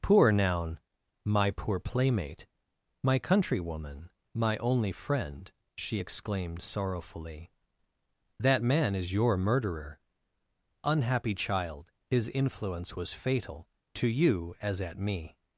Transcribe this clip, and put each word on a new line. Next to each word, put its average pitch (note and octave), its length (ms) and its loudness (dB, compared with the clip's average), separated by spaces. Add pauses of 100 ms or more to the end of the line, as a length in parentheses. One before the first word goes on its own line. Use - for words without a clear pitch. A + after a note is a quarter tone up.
"Poor F#3 300 8
Noun! F2+ 480 2 (440)
my G2+ 280 2
poor G2 280 -4
playmate! A2+ 680 -2 (560)
my C3 160 2
countrywoman, E2 880 -2 (240)
my A2+ 240 0
only A#2+ 340 0
friend!" F#2 600 -6 (260)
she - 220 -4
exclaimed F#2 640 -4
sorrowfully; E2+ 880 -6 (880)
"that B2 240 4
man A#2+ 320 4
is F2+ 180 0
your G#2+ 240 4
murderer. F#2 600 0 (840)
Unhappy B2 520 0
child! F2 560 -4 (180)
his A#2+ 200 2
influence G2+ 640 -2
was - 180 -6
fatal B2 540 -4 (280)
to - 120 0
you A2+ 540 2
as G2+ 200 -2
at F2 160 -6
me! F#2+ 420 -4 (180)